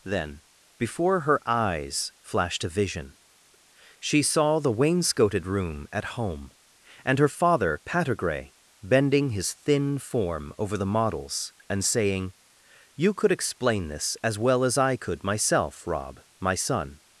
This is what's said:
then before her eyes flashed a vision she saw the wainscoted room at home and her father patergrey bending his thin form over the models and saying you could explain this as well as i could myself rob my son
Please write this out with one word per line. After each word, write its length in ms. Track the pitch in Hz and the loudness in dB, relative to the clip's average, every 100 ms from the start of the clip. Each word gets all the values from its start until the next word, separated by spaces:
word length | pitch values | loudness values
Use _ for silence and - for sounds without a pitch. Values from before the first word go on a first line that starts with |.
then 380 | 95 95 76 73 _ _ _ _ | -2 -2 -4 -10 _ _ _ _
before 440 | 117 - 175 190 | -6 0 0 2
her 180 | 147 139 | 2 0
eyes 640 | - 117 107 80 69 73 - _ | 2 0 2 0 -4 -6 -8 _
flashed 420 | - 104 87 - | -4 -2 0 -2
a 60 | 92 | -4
vision 480 | 85 98 87 69 - _ _ _ _ _ _ - - | -2 -2 -4 -10 -16 _ _ _ _ _ _ -20 -10
she 240 | - 151 | 0 2
saw 360 | 139 165 151 156 | 2 2 2 2
the 120 | 143 | 2
wainscoted 760 | 107 147 175 165 - 107 101 | 2 4 4 2 4 2 2
room 420 | 87 98 87 73 73 | -2 -2 -2 -6 -8
at 240 | 101 - - | -8 -6 -4
home 360 | 107 76 69 _ _ _ - - | -4 -4 -10 _ _ _ -20 -8
and 140 | - 131 | -2 2
her 80 | 147 | 2
father 540 | - 175 165 90 76 | 4 2 4 2 0
patergrey 720 | - 170 139 110 90 71 67 _ _ _ | -2 -2 0 -2 -2 -4 -8 _ _ _
bending 480 | 95 131 139 143 139 | 2 4 6 4 2
his 240 | 101 85 | -2 -4
thin 460 | - - 143 143 139 | -4 0 2 2 -4
form 540 | - 123 90 78 71 - | -4 -2 -2 -2 -8 -6
over 180 | 104 | -4
the 120 | 101 98 | -2 0
models 680 | 110 110 78 69 - - _ - | 2 0 -2 -6 -8 -8 _ -4
and 160 | 101 | -2
saying 480 | 92 123 101 95 95 - _ _ _ - - | 0 2 2 0 -4 -10 _ _ _ -20 -18
you 180 | - 180 | 0 0
could 180 | 202 208 | 2 0
explain 580 | 180 - - 123 107 80 | 2 -2 0 0 0 -4
this 280 | 76 - - | -6 -6 -2
as 160 | 113 104 | -4 0
well 240 | 127 127 | 2 2
as 120 | 127 | 2
i 220 | 131 131 123 | 2 2 0
could 260 | - 85 | -4 -4
myself 600 | 98 107 - 160 78 - | -2 0 2 2 0 -6
rob 360 | - 78 67 65 - _ | -4 -4 -6 -16 -20 _
my 160 | 92 | -2
son 460 | 92 - 123 69 73 _ _ | 0 0 -2 -4 -10 _ _